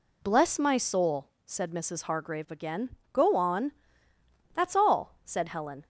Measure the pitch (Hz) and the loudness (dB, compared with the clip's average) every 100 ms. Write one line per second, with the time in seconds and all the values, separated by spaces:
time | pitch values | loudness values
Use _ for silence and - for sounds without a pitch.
0 | _ _ 196 226 339 - 285 254 - 190 | _ _ 2 4 4 2 2 2 0 2
1 | 170 143 - _ - - 180 170 - 165 | 2 0 -8 _ -14 -8 -6 -6 -6 -8
2 | - 160 165 156 156 156 160 170 254 - | -4 -4 -4 -8 -8 -10 -8 -6 -6 -10
3 | _ - 359 254 180 185 285 _ _ _ | _ 2 4 4 2 0 -4 _ _ _
4 | _ _ _ _ _ - 349 381 415 196 | _ _ _ _ _ -4 0 4 4 2
5 | - _ - 185 165 165 151 139 | 0 _ -8 -6 -4 -6 -8 -10